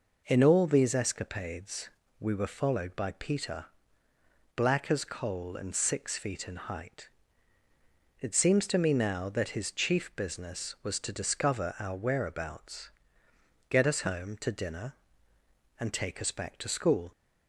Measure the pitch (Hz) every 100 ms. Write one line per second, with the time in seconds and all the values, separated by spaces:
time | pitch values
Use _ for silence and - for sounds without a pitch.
0 | _ _ - 127 139 180 175 143 127 127
1 | 120 - 101 107 87 87 101 - - _
2 | _ _ 107 98 98 - 139 120 90 -
3 | 98 - - 143 - 85 - _ _ _
4 | _ _ _ _ _ - 120 139 - 147
5 | - - 117 92 90 98 95 82 - -
6 | - - 107 90 - 90 - 90 80 -
7 | - _ _ _ _ _ _ _ _ _
8 | _ _ 120 - 170 202 - 185 160 139
9 | 107 90 95 107 104 113 98 - - 175
10 | - - 95 - 90 90 - - 104 -
11 | - 104 98 - 147 120 85 - 101 95
12 | 113 135 90 82 80 78 - - - _
13 | _ _ _ _ _ _ _ 131 131 -
14 | - 90 95 107 - 101 90 80 120 -
15 | _ _ _ _ _ _ _ _ 113 -
16 | 95 - - - 87 _ - - 175 110
17 | 85 _ _ _